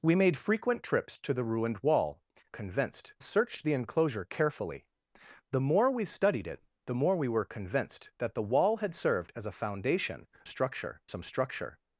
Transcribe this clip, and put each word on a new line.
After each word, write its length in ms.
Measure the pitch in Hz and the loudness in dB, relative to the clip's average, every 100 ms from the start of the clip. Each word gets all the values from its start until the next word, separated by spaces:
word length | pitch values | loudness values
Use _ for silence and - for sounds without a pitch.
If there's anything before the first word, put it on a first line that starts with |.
We 120 | 160 | 4
made 200 | 180 190 | 6 6
frequent 460 | 147 - 220 240 240 | 4 0 0 0 -2
trips 380 | - 131 - - | 2 0 0 -10
to 140 | - | -4
the 100 | 127 | -2
ruined 360 | 117 113 113 104 | 0 0 0 0
wall, 400 | 139 143 78 73 _ - _ | 2 2 2 -6 _ -20 _
convinced 640 | - 101 101 120 - - - | -10 -4 -2 -2 -4 -14 -12
searched 420 | - 196 240 - | 0 0 0 -2
the 100 | 151 | 0
enclosure 520 | 139 113 - 160 110 | 0 0 2 2 0
carefully. 640 | 87 - 151 - 92 69 _ _ _ - - - _ | -8 0 0 0 -6 -6 _ _ _ -20 -20 -20 _
The 80 | 131 | -2
more 280 | 135 170 254 | 2 4 4
we 160 | 247 | 2
studied 400 | 196 - 196 147 | -4 2 2 2
it 160 | 85 71 _ _ - | -6 -10 _ _ -6
the 80 | |
more 200 | 123 151 | 0 2
we 140 | 185 131 | 2 2
were 160 | 113 | 0
convinced 640 | 101 110 92 131 - - - _ | 0 -6 -2 -2 -2 -10 -14 _
that 160 | 117 | -4
the 80 | - | -2
wall 360 | 104 131 185 220 | 2 4 4 2
had 180 | 208 | -4
served 360 | - 160 101 85 | -2 0 0 -2
as 100 | - | -8
a 140 | 104 - | -10 -6
foundation 680 | 107 101 117 185 - 73 - _ | -6 -2 0 0 -2 -6 -14 _
structure 560 | - - 127 - - - - | -14 -2 -2 -2 -8 -10 -12
some 160 | 95 | -10
structure. 560 | - - 127 - - - _ | -6 -2 -2 -4 -8 -10 _